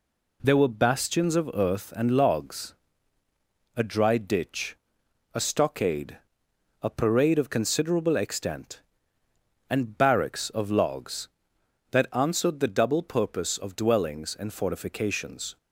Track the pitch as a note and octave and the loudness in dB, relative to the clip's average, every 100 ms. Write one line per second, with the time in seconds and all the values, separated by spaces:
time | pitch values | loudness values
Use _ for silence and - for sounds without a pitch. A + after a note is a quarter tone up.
0 | _ _ _ _ B2+ C#3 C#3 G#2+ A#2+ B2+ | _ _ _ _ 2 4 4 4 2 2
1 | - E3+ F3 D#3+ D3+ - F#2+ G2 - G2+ | -2 0 2 0 -2 0 2 0 -6 -2
2 | A#2+ B2+ C3+ D#2 C#2 - - _ _ _ | 0 4 4 2 -4 -12 -14 _ _ _
3 | _ _ _ _ _ _ _ - A2 G#2+ | _ _ _ _ _ _ _ -6 -4 2
4 | G#2+ A#2 G2 G2+ - - - - _ _ | 2 2 0 -2 -2 -8 -10 -12 _ _
5 | _ _ _ A#2 - - D3+ - F#2+ D2 | _ _ _ -6 -4 0 0 0 -2 -2
6 | C#2+ - _ _ _ _ _ _ A2 - | -6 -16 _ _ _ _ _ _ -6 0
7 | A2+ A#2 D3+ D#3 C3+ B2 G#2+ - D#3 F3 | 2 4 4 2 0 -2 -2 -2 0 0
8 | E3 C3 G2+ - F#2 D2 - - _ _ | 2 0 -2 -4 -6 -6 -12 -20 _ _
9 | _ _ _ _ _ _ _ C3+ A#2 G#2+ | _ _ _ _ _ _ _ -2 -2 2
10 | C3+ A#2 D#2 - - A2 G#2 G#2 D#2+ C2+ | 4 4 2 -4 -6 -4 2 2 2 -2
11 | B1+ - - _ _ _ _ _ _ B2+ | -10 -12 -12 _ _ _ _ _ _ 0
12 | C3 A#2+ D3 E3+ F3 D3 C3+ G2 A#2 D3+ | 2 0 0 2 -2 0 -2 2 2 2
13 | E3+ B2+ G#2 F#2+ E2+ - G2+ F#2 A2 A2+ | 0 -2 -2 -2 -6 -6 -8 -2 2 2
14 | D#2+ D2+ D#2 - G#2+ - F#2+ E2+ F#2+ - | 0 -6 -10 -8 -10 -4 -4 -4 -8 -4
15 | G#2+ - D2 C2 - - _ | -4 -4 -8 -12 -14 -14 _